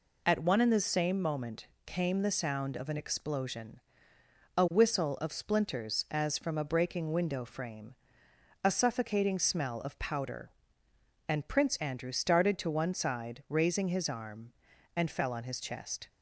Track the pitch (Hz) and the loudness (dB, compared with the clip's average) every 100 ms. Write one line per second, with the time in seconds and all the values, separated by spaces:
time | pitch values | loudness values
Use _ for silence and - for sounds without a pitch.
0 | _ _ - 175 160 208 240 220 - 185 | _ _ 2 2 4 4 6 4 2 0
1 | 175 190 170 143 120 110 - _ - 180 | 0 0 -2 -2 -4 -8 -14 _ -10 -2
2 | 180 190 202 - 156 139 135 131 135 147 | 0 2 0 0 -2 -2 -2 -4 -4 -4
3 | - - 151 143 127 117 110 - _ _ | -4 -6 -2 -2 -2 -6 -10 -16 _ _
4 | _ _ _ _ _ - 180 175 226 - | _ _ _ _ _ 2 4 6 6 6
5 | 156 143 160 - - 214 208 127 110 - | 0 -2 -4 -6 0 0 2 -2 -2 -4
6 | - 151 151 - 165 156 147 165 175 180 | -2 -2 0 -2 -2 -2 0 2 2 0
7 | 160 165 170 135 120 - 120 110 107 - | 0 0 0 -2 -6 -8 -8 -10 -14 -18
8 | _ _ _ _ _ _ 196 - 247 240 | _ _ _ _ _ _ 0 4 2 2
9 | 233 202 196 185 - 175 135 117 139 - | 0 2 2 2 0 0 -2 -2 -6 -6
10 | - 147 131 - 117 _ _ _ _ _ | -4 -2 -2 -6 -12 _ _ _ _ _
11 | _ _ - 151 - - 285 - 151 127 | _ _ -2 -2 2 2 2 0 -6 -6
12 | 127 - - 170 190 196 170 151 170 185 | -6 -2 4 6 6 2 -2 0 0 0
13 | 151 123 117 120 _ 151 170 175 190 185 | -2 -2 -6 -10 _ 2 2 2 0 0
14 | 156 120 110 107 117 _ _ - _ - | -2 -4 -8 -12 -14 _ _ -20 _ -2
15 | 165 - 131 120 120 123 - 117 - - | -2 0 -2 -2 -6 -8 -6 -8 -8 -12
16 | - _ | -12 _